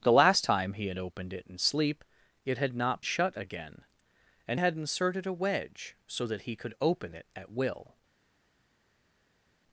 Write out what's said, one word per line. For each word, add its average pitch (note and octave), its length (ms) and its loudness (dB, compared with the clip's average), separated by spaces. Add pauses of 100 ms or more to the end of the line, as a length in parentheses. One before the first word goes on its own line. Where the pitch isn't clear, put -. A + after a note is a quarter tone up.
The B2 80 8
last D3+ 320 8
time G2 300 2
he G#2 140 -4
had F#2 100 -4
opened F#2 340 -8
it F#2 160 -8
in F#2 120 -14
sleep, D3+ 440 0 (400)
it C3 140 -2
had C3 180 0
not B2 300 0
shut - 340 0
again, E2 480 -10 (640)
and C#3 120 0
had E3+ 220 2
inserted F3+ 500 -2
a F#3+ 80 -4
wedge E3+ 640 -4 (120)
so - 200 -4
that G#2+ 160 -4
he A#2 120 -6
could A2 240 -10
open D3+ 340 0
it - 120 -14 (100)
at F#3+ 160 -12
will. A#2+ 460 -4 (1700)